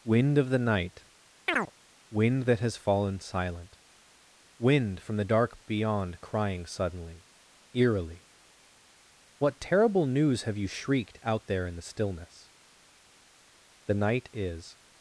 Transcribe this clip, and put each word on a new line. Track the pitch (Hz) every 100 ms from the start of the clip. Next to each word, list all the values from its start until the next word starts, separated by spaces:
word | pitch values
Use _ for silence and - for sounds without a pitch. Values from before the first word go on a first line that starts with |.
Wind | 113 113 139 147
of | 127
the | 131
night, | 120 101 90 - - _ - _ - 294 196 _ _ _ _
wind | 107 113 131 123
that | 120
has | 120
fallen | - - 101 101 95
silent, | - 92 90 87 87 - _ _ _ _ _ _ _ _
Wind | 120 143 110 90
from | - 104
the |
dark | 101 110 120 - -
beyond | 107 110 104 92 85
crying | - 110 104 92
suddenly, | 85 - 90 87 82 85 - _ _ _ -
eerily, | 123 123 101 82 82 _ _ _ _ _ _ _ _ _ _ _ _
What | 143 -
terrible | - 185 226 190 143
news | 131 151 120
have | - 101
you | 98
shrieked | - - 135 101 -
out | 117 110 -
there | 95 90
in | 85
the |
stillness? | - - 104 90 90 - - _ _ _ _ _ _ _ _ _ _ _ _ _ -
The |
night | 101 104 123 -
is | 113 92 82 - - _ _